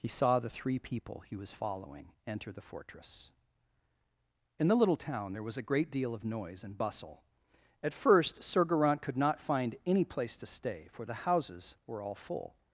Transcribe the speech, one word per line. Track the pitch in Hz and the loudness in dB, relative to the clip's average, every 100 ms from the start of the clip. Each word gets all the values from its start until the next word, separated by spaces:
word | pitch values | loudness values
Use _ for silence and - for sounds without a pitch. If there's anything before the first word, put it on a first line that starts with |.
He | 117 | -2
saw | - 127 123 | 2 4 4
the | 117 | 0
three | - 131 131 | -6 -2 -2
people | - 117 - - - | -4 -8 -6 -12 -10
he | |
was | 101 98 | -10 -10
following | - 110 95 85 73 - _ | -6 -4 -4 -8 -14 -18 _
enter | - 107 - | -8 -8 -8
the | 98 | -12
fortress. | - 76 - - - - - _ _ _ _ _ _ _ _ _ _ _ _ _ | -12 -12 -12 -16 -14 -14 -16 _ _ _ _ _ _ _ _ _ _ _ _ _
In | 160 | 4
the | |
little | 233 208 156 | 6 6 4
town | - 123 101 | 0 -4 -4
there | 101 | -4
was | 107 113 | -6 -6
a | |
great | 113 139 156 | 0 0 0
deal | 135 127 | -2 -4
of | 113 | -4
noise | 110 113 87 92 | -4 -4 -6 -10
and | 101 98 | -12 -4
bustle. | 107 - 78 76 _ _ _ _ _ _ | -4 -4 -12 -18 _ _ _ _ _ _
At | - | -6
first | - 277 190 156 - | 0 8 8 8 -4
Sir | - 190 | 0 2
Geraint | 165 165 151 147 | 4 4 4 4
could | - 127 | -2 2
not | 143 - | 2 2
find | - 139 123 120 - | 0 0 0 -2 2
any | 190 175 | 4 4
place | - 120 - | 0 -4 -6
to | 113 | -8
stay, | - 123 90 - | -6 -4 -6 -12
for | - | -12
the | 113 113 - | -8 -4 2
houses | 180 - 90 - - - | 2 0 -10 -12 -14 -10
were | 113 | -6
all | 101 101 | -6 -8
full. | - 170 50 _ _ | -8 -8 -8 _ _